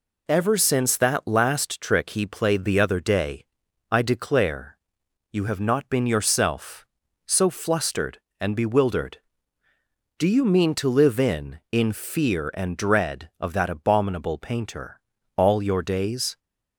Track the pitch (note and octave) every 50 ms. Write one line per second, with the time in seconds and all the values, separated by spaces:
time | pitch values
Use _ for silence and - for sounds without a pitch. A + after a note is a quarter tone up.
0 | _ _ _ _ _ - D3 F3 E3+ G3+ A3 F#3+ - - D3+ C3 B2+ B2 - -
1 | B2+ B2+ C#3+ - _ - G#2+ A2 A#2 B2+ C#3+ C#3+ - - - - - - A2 E2+
2 | D#2 - - G#2+ G#2 G2 - - A2+ G#2 G#2 G2 F#2 G#2 F#2+ G2 G#2 G2+ G2+ F2+
3 | D#2+ - G#2 F#2 D#2 C#2+ C#2 C2 _ _ _ _ _ _ _ _ _ _ A2+ A#2
4 | A#2+ A2+ B2 A#2 - - D3 C3 G#2 E2 D2 C2 C2+ C#2 _ _ _ _ _ _
5 | _ _ _ _ _ _ - G#2 G2 G#2+ G#2+ F2+ G#2 A2 A#2+ C#3 - _ C3+ B2+
6 | B2 A#2+ A2+ G#2+ - - - - G#2+ E2+ C#2+ C2 - - - - _ _ _ _
7 | _ _ _ _ _ - - - F#3+ F#3 - - - E3 E3 D#3+ - - - -
8 | D#2 C2 - _ _ _ _ _ F#2+ G2+ G#2 G#2+ A#2 A2 A2+ C#3 C3+ B2 F2+ E2+
9 | C2+ - - _ _ _ _ _ _ _ _ _ _ _ _ _ _ _ _ _
10 | _ _ _ _ D3+ F3+ A3 C4+ C#4 G#3+ F3+ F#3 F3 D#3 D3+ - - C3 B2 C3+
11 | D3+ C#3 G#2+ A2+ C3+ B2 F2 D2 C#2+ C#2 C2+ - _ _ - A#2 A#2 A2 G#2 -
12 | - - - E3 D3+ B2 F#2+ D#2+ D2 D2 - - F#2+ F2+ F2 - G#2 G2+ G#2+ G#2+
13 | F2+ D2+ C#2 C#2 - - _ _ - F2 D#2+ G2 F2+ E2+ E2 D2+ _ G#2+ G#2 G#2+
14 | G2+ G2 F#2 E2 D2 F2 D#2+ D2 - - A#2+ A#2 A2+ - - D2+ C2 - - _
15 | _ _ _ _ _ _ _ - F#2 G2 G#2 G#2+ G2+ G2 F#2+ F#2 E2 - F#2+ F#2+
16 | G2 G#2 A#2 B2+ - - - _ _ _ _ _ _ _ _